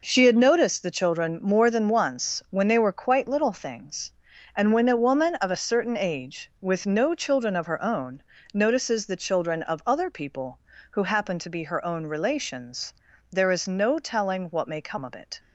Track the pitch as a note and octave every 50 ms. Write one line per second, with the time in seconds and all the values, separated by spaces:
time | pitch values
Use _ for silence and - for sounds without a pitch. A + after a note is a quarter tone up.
0 | - - - B3+ B3+ B3 A#3 A#3 B3 C4+ D#4+ F4 D4 F#3 - - - F3+ - -
1 | F#3+ F3 E3+ E3 E3 E3 E3 E3 - G3 G3+ A3 A#3 A#3+ A3+ A3+ G#3+ G#3 A3+ A3+
2 | F#3 C#3 B2+ B2 - - - - _ _ - F#3+ G3 G#3 A3+ A#3 A3 G3+ F#3 -
3 | - B3+ B3+ B3+ A#3+ A3+ C4+ D4 D#4 A#3+ F3+ - - C#3+ A#2+ A2+ A#2 C#3 - -
4 | - - _ _ _ _ - - - - _ - G#3 G#3+ G#3+ A#3 A#3 B3 B3 A#3
5 | A#3 B3 C4 D4 D#4+ E4+ F4 - G3 F#3 F#3 - - - A#3 A#3+ A3 A#3 A#3+ -
6 | G3 F3+ D#3 C3+ B2+ C3+ - - - _ _ _ - F#3 F#3 F3+ - G3+ G3 G#3+
7 | B3+ D#4+ E4+ - - - C#4 C4+ A#3 G#3+ F#3 F3 D#3+ E3 D#3+ - - A3 A#3 D#3
8 | C3 B2+ B2+ C3+ _ _ - - - - - G3+ G#3 A3 A#3+ B3+ - - A#3 A3
9 | G3 - F#3+ - - - G3 F3+ E3+ E3+ E3 E3 - - E3 D#3 - - C4+ D4+
10 | F#4 F#4 - - D3 C#3 - C3+ C3 B2+ B2 _ _ _ - - - _ - G#3
11 | G3 F3+ G#3+ G#3 G#3 - F3+ E3+ - F3 E3 E3+ D#3+ D3 F3 D3+ - E3+ E3+ E3
12 | D#3+ D3+ D3+ D3+ E3+ A#3+ D4 C#4+ - - - B2+ B2 B2 B2+ - - - _ _
13 | _ _ _ _ _ _ - F#3+ F#3+ F#3 F#3 E3+ - G3 F#3 F#3+ G3+ A#3 D4 E4
14 | - - A#3 A3 G3+ F#3+ F#3+ F#3 F#3 E3 E3+ D#3+ - - D#3 D3+ - - - G#3
15 | C3+ B2 - F#2 - _ - - _ _